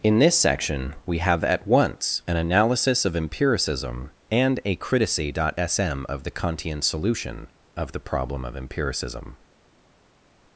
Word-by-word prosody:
In 110 0 +5
this 165 +7 +7
section 70 - +1
we 85 -2 -2
have 85 -1 +2
at - - 0
once - - +2
an 85 -1 -1
analysis 115 +9 +3
of 90 -4 -1
empiricism 80 - -1 0.2
and 130 +3 +3
a 100 -3 -1
critici 90 - 0
dot 80 +1 -2
sm 80 -7 0
of 70 0 -7
the - - -6
Kantian 80 -3 -5
solution 100 +11 -1 0.3
of - - -6
the - - -7
problem 70 -3 -5
of - - -9
empiricism. 65 -2 -6
85 Hz, 140 wpm, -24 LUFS, 70-110 Hz, 0.3 s, this